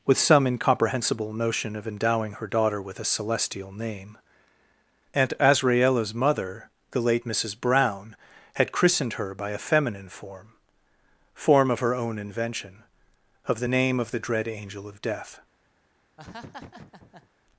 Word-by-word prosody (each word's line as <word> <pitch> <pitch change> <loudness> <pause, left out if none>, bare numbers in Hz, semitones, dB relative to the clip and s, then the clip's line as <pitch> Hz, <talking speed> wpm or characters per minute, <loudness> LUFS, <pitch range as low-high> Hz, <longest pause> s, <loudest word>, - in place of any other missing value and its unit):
With 135 - +5
some 145 -5 +7
incomprehensible 120 -3 0
notion 115 -1 -2
of 105 - -9
endowing 110 0 -1
her 110 - -9
daughter 110 -1 0
with 95 -1 -12
a - - -7
celestial 105 -3 -1
name 105 -1 -9 1.0
Aunt 130 -2 +2
Azraella's 125 -5 +4
mother, 120 -7 -2 0.2
the 125 - -1
late 120 0 +1
Missus 110 -2 -1
Brown, 115 -3 0 0.4
had - - +2
christened 175 -10 +3
her 95 -1 -6
by 100 +1 -6
a 105 - -6
feminine 110 -12 0
form 95 +2 -15 0.9
form, 135 -3 +5
of 120 -1 -1
her 120 0 +1
own 115 -3 -4
invention, 105 -1 -7 0.6
of 110 - -1
the 125 - -2
name 130 0 +2
of 120 - -4
the 120 - -4
dread 115 -1 -2
angel 105 -2 -10
of 100 +1 -18
death. - - -7
115 Hz, 135 wpm, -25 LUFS, 105-125 Hz, 1.0 s, some